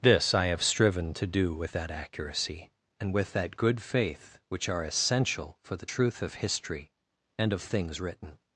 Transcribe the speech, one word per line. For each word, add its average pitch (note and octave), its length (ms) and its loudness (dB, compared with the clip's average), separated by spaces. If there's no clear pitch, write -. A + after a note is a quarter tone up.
This A#2 300 8
I F#2 140 4
have F2 160 0
striven F2+ 500 4
to - 140 -4
do F2+ 260 2
with D#2+ 200 -6
that D#2+ 200 -6
accuracy D#2 760 -8
and G2 120 -2
with G2+ 200 0
that F2 240 -2
good A2+ 240 2
faith - 640 -4
which - 220 -4
are F2 120 0
essential D#2+ 800 0
for - 140 -6
the - 100 -12
truth - 380 0
of E2+ 140 -6
history - 560 -6
and A2 120 0
of F#2 120 -2
things E2+ 360 -4
written. E2 380 -8